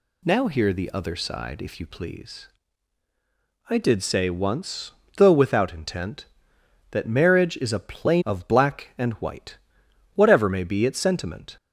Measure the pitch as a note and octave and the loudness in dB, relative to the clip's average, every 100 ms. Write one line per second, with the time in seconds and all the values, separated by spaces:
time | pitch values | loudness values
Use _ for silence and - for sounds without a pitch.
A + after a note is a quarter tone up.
0 | _ _ E3+ G#3+ C4 C3 G#2 F#2 F#2 G2 | _ _ -2 0 0 0 0 0 -4 -6
1 | E2 E2 - - A#1+ C#2 F2+ - E2 - | -6 -8 -8 -8 -10 -10 -12 -12 -14 -10
2 | E2+ E2 - - - _ _ _ _ _ | -12 -12 -16 -20 -20 _ _ _ _ _
3 | _ _ _ _ _ _ - A#3 - G#2+ | _ _ _ _ _ _ -4 -2 2 0
4 | - G2+ F#2 F2 G2 B2+ - - - _ | 0 -2 -2 -2 -2 -2 -8 -12 -14 _
5 | _ - G3 D#3 C3+ A#2 F#2 E2 D#2 F2+ | _ 4 6 6 4 2 0 -4 -10 -8
6 | F#2 C#3+ - _ _ _ _ _ _ A2 | -8 -10 -20 _ _ _ _ _ _ -6
7 | - A#2 F3 F#3 F3+ - A#2+ G#2+ - - | -2 2 4 4 2 -2 -4 -4 -6 -4
8 | D3 E3+ A2 F#2+ - A2+ C#3 - - - | 0 2 0 -4 2 4 4 -2 -18 -4
9 | A#2+ A2 E2 - - - _ _ _ _ | -4 -4 -8 -10 -18 -20 _ _ _ _
10 | _ - G#3+ F3 G#2 F#2+ F2+ G2+ A#2+ - | _ 2 6 6 4 0 -2 0 0 0
11 | F#3 F#3 F2 D2+ - - _ | -2 -2 -6 -12 -18 -20 _